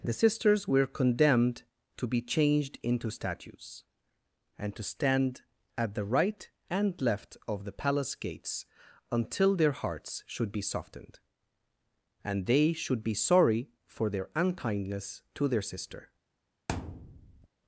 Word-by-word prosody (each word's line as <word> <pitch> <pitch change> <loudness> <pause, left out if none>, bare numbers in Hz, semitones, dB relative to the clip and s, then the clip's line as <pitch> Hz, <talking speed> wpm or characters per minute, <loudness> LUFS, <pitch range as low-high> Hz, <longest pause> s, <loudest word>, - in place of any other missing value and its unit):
The 115 - -1
sisters 210 - +4
were 135 0 +4
condemned 125 -2 +4 0.4
to 125 - -2
be 120 0 0
changed 145 +2 +2
into 120 -1 -1
statues, - - -8 0.7
and 105 0 -5
to - - -9
stand 135 +2 +1 0.4
at 115 -4 -1
the 105 -1 -2
right 170 - +1 0.2
and 195 0 0
left 120 -5 -1
of 100 -2 -4
the 100 - -6
palace 140 +5 -1
gates - - -5 0.5
until 195 - +2
their 155 -5 +4
hearts - - -6
should 115 -4 -4
be 105 -1 -4
softened, 100 - -6 1.0
and 100 -2 -2
they 150 +6 +5
should 135 -9 -2
be 110 - 0
sorry 115 - +4
for 110 - -2
their 95 -2 -4
unkindness 100 - -2
to 145 -1 0
their 115 -5 +1
sister. 95 -2 -9
125 Hz, 130 wpm, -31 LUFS, 110-150 Hz, 1.0 s, they